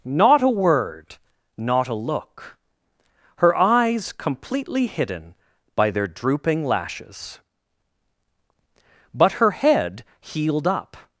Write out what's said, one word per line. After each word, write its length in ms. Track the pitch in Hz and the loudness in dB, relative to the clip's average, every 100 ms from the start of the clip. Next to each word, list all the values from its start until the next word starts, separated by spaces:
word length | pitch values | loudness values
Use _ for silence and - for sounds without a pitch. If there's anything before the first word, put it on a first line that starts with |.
Not 380 | 127 147 220 285 | -4 2 4 6
a 80 | 254 | 4
word. 680 | 214 185 143 95 80 - - _ _ _ - | 2 2 2 0 -10 -18 -20 _ _ _ -8
Not 300 | 117 127 127 | 0 0 0
a 60 | |
look 640 | 110 120 143 - - - - _ _ _ _ _ _ _ _ | -4 -4 -6 -6 -20 -20 -20 _ _ _ _ _ _ _ _
Her 180 | 170 | 2
eyes 580 | 165 190 240 233 233 - | 4 2 4 2 -4 -8
completely 760 | - - 131 - 277 - - 123 | -6 -6 -6 -6 -6 -4 -4 -2
hidden 480 | - 110 87 82 - _ _ _ | -2 -4 -6 -12 -20 _ _ _
by 160 | - 107 | 2 2
their 160 | 98 101 | 2 -4
drooping 580 | 80 127 143 165 160 | -2 -2 0 0 -2
lashes, 720 | 143 104 87 - - - - - _ _ _ _ _ _ _ _ _ _ _ _ _ _ _ _ _ | 0 -2 -2 -12 -16 -18 -18 -20 _ _ _ _ _ _ _ _ _ _ _ _ _ _ _ _ _
but 200 | 123 180 | 2 2
her 180 | - 220 | 4 0
head 520 | - 294 240 87 98 - _ | 2 2 4 0 -8 -20 _
healed 460 | - 156 156 151 156 | -10 -4 -2 0 -2
up. 300 | 180 - - - _ | -4 -8 -20 -20 _